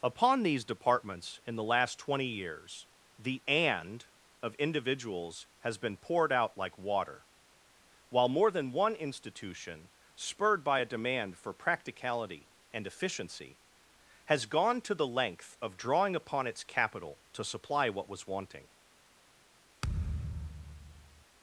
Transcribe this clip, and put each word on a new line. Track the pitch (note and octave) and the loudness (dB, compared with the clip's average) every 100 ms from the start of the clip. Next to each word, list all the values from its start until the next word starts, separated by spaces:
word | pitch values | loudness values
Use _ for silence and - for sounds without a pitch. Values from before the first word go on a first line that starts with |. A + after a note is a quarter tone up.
Upon | B2+ - A#3+ C4+ | 0 4 4 6
these | G3+ C#3 | 4 2
departments, | A2 G#2+ - B2 G#2 F2+ - - | 0 0 4 4 2 -10 -10 -12
in | - A2+ | -8 -4
the | A2 | 2
last | A#2+ B2 - | 4 4 0
twenty | - C#3 | -2 0
years, | B2+ G#2+ F2 D#2 D#2+ - - _ _ - | 0 -4 -6 -8 -12 -16 -16 _ _ -8
the | A#2 C3 - | -4 -4 2
and | D3 D#3+ F#2+ E2+ A2+ - _ _ _ | 4 4 2 -2 -12 -14 _ _ _
of | A#2+ | -8
individuals | G#2+ D3 D3+ B2 C3+ A#2+ F2+ E2+ - - _ | -2 0 0 0 -2 -4 -6 -6 -10 -18 _
has | A#2+ G#2 | -6 -2
been | A#2 | -4
poured | G2 - E3+ D#3 | -6 0 2 4
out | B2+ A2+ - | 4 2 0
like | F#2 | -6
water, | - F#2+ G2+ E2+ C#2+ - _ _ _ _ _ _ _ _ | -4 0 0 0 -8 -20 _ _ _ _ _ _ _ _
while | B2 B2 | 4 4
more | C#3 G#3+ | 6 4
than | F3+ C3 | 4 -2
one | C3+ G#3+ | 2 2
institution, | A3 D3 - A#2 - G2+ F2 - D#2+ F2 _ - | 0 -6 -6 -12 -10 -10 -10 -10 -12 -14 _ -20
spurred | - - - G#3+ G3 | -12 -10 0 2 2
by | C#3+ C3+ | 2 2
a | |
demand | A#2+ A#2 A#2+ B2+ G2+ F2 | 2 -2 0 0 -2 -6
for | G#2+ | -10
"practicality" | - - E3+ - - B2+ A#2+ G#2+ D#2+ - - _ | -2 0 0 -4 -6 -4 -2 -4 -10 -16 -20 _
and | A2+ G2 | -8 -6
"efficiency," | - F#3 - F2 - C2 - _ _ _ _ - - - | -4 -4 -4 -8 -10 -16 -18 _ _ _ _ -20 -20 2
has | D3+ A2 | 2 4
gone | D3+ G#3+ B3 | 4 4 2
to | - | -2
the | F3+ C#3 | 0 2
length | A#2+ A#2 F2 - - | 2 0 -2 -16 -8
of | A2+ F#2 | -8 -4
drawing | A#2 D3+ G3 | 2 4 4
upon | E3+ - C#3 B2+ | 0 -2 -2 -2
its | - | -6
capital | - - A2+ G2+ D#2+ C#2+ _ | -2 0 0 -2 -10 -12 _
to | - | -8
supply | G#2 A2+ - C#3+ B2+ | -6 -6 -2 2 2
what | G2 G2 | 0 -6
was | F#2+ | -10
wanting. | - F#2+ F#2+ C#2+ - - _ _ _ _ _ _ _ _ _ _ - - - - - - - - - - - - - - _ _ | -6 -6 -6 -14 -20 -20 _ _ _ _ _ _ _ _ _ _ -4 -2 -2 -4 -6 -8 -10 -12 -16 -16 -20 -20 -20 -20 _ _